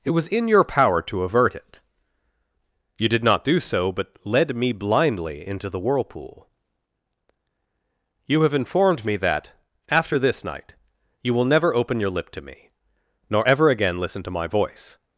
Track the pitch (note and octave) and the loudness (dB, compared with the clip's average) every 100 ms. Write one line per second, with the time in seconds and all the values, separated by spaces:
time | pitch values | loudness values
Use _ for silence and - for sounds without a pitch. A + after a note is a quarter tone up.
0 | C#3 E3 D#3+ A3+ A3+ G#3 - - B2 E2+ | 0 -2 0 -2 4 4 4 4 4 4
1 | - G2 F2+ A#2 B2 - _ - _ _ | -2 -4 0 2 2 -2 _ -20 _ _
2 | _ _ _ _ _ _ _ _ _ _ | _ _ _ _ _ _ _ _ _ _
3 | A2 A2+ A#2 G2 C3 E3+ - G2 F#2 F#2+ | 0 2 4 2 2 -2 -2 -2 -2 -4
4 | F#2+ _ G2+ A#2+ D#3 A#2+ B2 G#2 G2+ A2+ | -8 _ -2 0 0 -2 -4 -2 0 2
5 | D#3+ G2+ E2 D2 F#2 G2 G2 F#2 G#2 C#3 | 2 -2 -8 -10 -10 -8 -6 -6 -2 -2
6 | A2 E2 C2+ - _ _ _ _ _ _ | -4 -12 -16 -18 _ _ _ _ _ _
7 | _ _ _ _ _ _ _ _ _ _ | _ _ _ _ _ _ _ _ _ _
8 | _ _ - D3+ D#3 C#3+ A#2+ F3+ G3 D3 | _ _ -2 2 2 2 0 2 2 2
9 | G#2+ G2+ F2+ D2+ - _ _ _ _ D#3 | -2 0 0 -2 -6 _ _ _ _ -2
10 | E3 C#3+ B2+ - F2 C#2+ - _ _ _ | 0 0 0 -2 -8 -12 -18 _ _ _
11 | _ _ B2 A#2+ B2+ D3+ E3 A#2+ A#2 A2+ | _ _ -2 0 2 2 2 0 -2 -2
12 | G2 F2+ - - C#2 C2+ _ _ _ _ | -2 -4 -8 -16 -16 -20 _ _ _ _
13 | _ _ _ G#2+ A#2 C#3 D#3 A2+ G2 F2 | _ _ _ 0 2 4 4 4 0 -2
14 | F2 G2+ F#2 F2 E2 G#2+ F#2+ - - - | -6 -6 -8 -6 -2 0 -2 -6 -18 -18
15 | _ | _